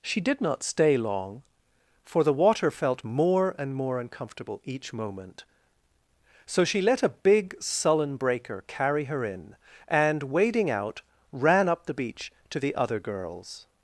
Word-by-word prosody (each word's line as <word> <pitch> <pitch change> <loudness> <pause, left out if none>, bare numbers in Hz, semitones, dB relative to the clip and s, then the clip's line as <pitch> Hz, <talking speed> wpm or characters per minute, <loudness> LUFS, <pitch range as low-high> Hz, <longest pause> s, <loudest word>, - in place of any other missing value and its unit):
She - - -2
did 275 +5 -1
not - - -2
stay 155 -5 +4
long, 100 +1 -5 0.6
for 165 - +1
the 150 -1 +4
water 200 +10 +4
felt 130 -4 -2
more 180 +10 +2
and 140 -1 -6
more 130 -1 -3
uncomfortable 120 -1 -11
each 130 -1 -9
moment; 100 -5 -10 1.0
so 180 - +2
she 195 +3 +1
let 245 +5 +3
a - - +4
big, 200 0 +3
sullen 155 -4 +1
breaker 125 -2 -3
carry 145 +2 -1
her 140 -3 -4
in, 95 -3 -9 0.3
and, 150 -1 +3
wading 200 - +2
out, 105 -3 -4 0.3
ran 165 +8 +4
up 170 0 -1
the 155 - -5
beach 125 -6 -7 0.2
to - - -4
the 140 -1 -2
other 120 -3 -1
girls. 100 -3 -10
140 Hz, 155 wpm, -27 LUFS, 125-170 Hz, 1.0 s, stay